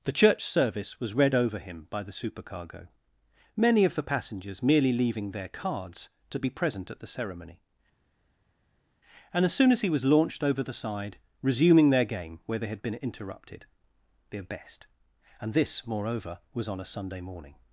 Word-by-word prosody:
The 135 - -2
church 210 +9 +6
service 110 - 0
was 115 -5 -5
read 140 +1 +4
over 120 -4 +1
him 85 -5 -14
by 105 - -5
the - - -14
supercargo, 85 -2 -9 0.7
many 225 -2 +5
of 180 - 0
the 155 - -2
passengers 100 -9 -5
merely 140 -1 +5
leaving 115 -4 -1
their 95 -2 -8
cards - - -7 0.2
to - - -4
be 130 - -1
present 120 - -4
at - - -12
the - - -13
ceremony, 85 -4 -8 1.7
and 175 +1 +3
as 180 - +1
soon 265 -2 +6
as 245 -2 +4
he 200 - +1
was 145 -5 0
launched 150 +4 +4
over 140 -2 +1
the 130 - -8
side, 105 -4 -6 0.2
resuming 150 +4 +7
their 130 -3 +4
game 80 -4 -9
where 115 0 -3
they 115 - -5
had 110 - -8
been - - -5
interrupted; - - -10 0.7
their 105 -1 -8
best 90 - -13 0.6
and 110 - -5
this, 150 -4 +1
moreover, 105 -5 -5
was 115 -3 -5
on 95 -1 -6
a 95 - -10
Sunday 95 -2 -7
morning. 85 -6 -13
115 Hz, 175 wpm, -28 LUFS, 95-145 Hz, 1.7 s, resuming